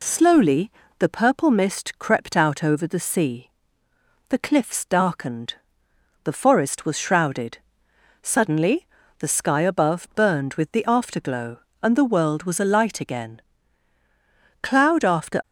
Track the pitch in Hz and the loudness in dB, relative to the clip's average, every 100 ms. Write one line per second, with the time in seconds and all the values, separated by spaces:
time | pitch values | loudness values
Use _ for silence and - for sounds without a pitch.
0 | - - 339 339 175 139 202 _ _ _ | -6 2 6 6 6 2 -2 _ _ _
1 | 175 - 233 269 320 214 190 - - - | -2 2 2 4 2 4 2 -2 -12 -12
2 | - 220 - 175 156 143 160 151 165 180 | 0 0 2 2 2 2 0 0 -2 -4
3 | - - 143 120 - _ _ _ _ _ | -4 -2 -2 -4 -14 _ _ _ _ _
4 | _ _ _ 254 - 294 - - - 180 | _ _ _ -4 2 0 0 -8 -2 0
5 | 185 - 135 117 120 - _ _ _ _ | 0 -2 -8 -8 -10 -14 _ _ _ _
6 | _ _ - - 269 240 139 - 160 147 | _ _ -8 0 2 4 2 -4 -6 -6
7 | - 180 151 131 117 - _ _ _ _ | 0 0 0 -4 -8 -12 _ _ _ _
8 | _ _ - 262 214 156 170 320 _ _ | _ _ -4 0 0 2 0 -2 _ _
9 | _ _ 156 - - 147 180 190 156 175 | _ _ -6 -4 -2 0 0 2 0 0
10 | - - 214 151 139 - 156 233 - 240 | -6 0 0 0 -4 -4 -4 -2 0 -2
11 | - - - 123 120 117 _ _ 220 240 | -2 -8 -6 -6 -8 -12 _ _ 0 2
12 | 262 190 156 151 180 175 196 208 220 - | 2 2 0 -2 -4 -4 0 2 0 -4
13 | - 123 113 113 _ _ _ _ _ _ | -8 -8 -10 -16 _ _ _ _ _ _
14 | _ _ _ _ _ _ - 269 294 330 | _ _ _ _ _ _ -2 2 2 2
15 | 196 165 - - - | 2 0 -2 -8 -6